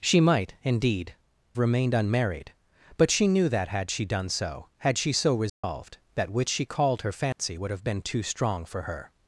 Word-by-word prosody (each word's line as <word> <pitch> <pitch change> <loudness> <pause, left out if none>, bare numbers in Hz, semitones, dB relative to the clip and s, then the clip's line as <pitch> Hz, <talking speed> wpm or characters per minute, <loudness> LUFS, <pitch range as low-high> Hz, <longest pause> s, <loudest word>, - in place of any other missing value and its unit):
She 180 - +6
might, 165 - +4
indeed, 115 -7 0 0.4
remained 120 +1 +2
unmarried! 110 -4 0 0.4
But 160 - +6
she 210 - +5
knew 190 -3 +4
that 110 -8 -1
had 95 -2 -4
she 110 - -1
done 95 -1 -3
so, - - -4
had 135 -4 +2
she 150 - +1
so 145 0 +3
resolved, 110 -2 -5 0.2
that - - -1
which 125 +5 -1
she 145 - 0
called 135 -8 +1
her 105 - -3
fancy 125 - -3
would 100 +4 -7
have 100 -1 -7
been 100 -2 -2
too 115 -1 -3
strong 90 -3 -2
for 80 - -7
her. - - -9
115 Hz, 195 wpm, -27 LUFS, 100-135 Hz, 0.4 s, She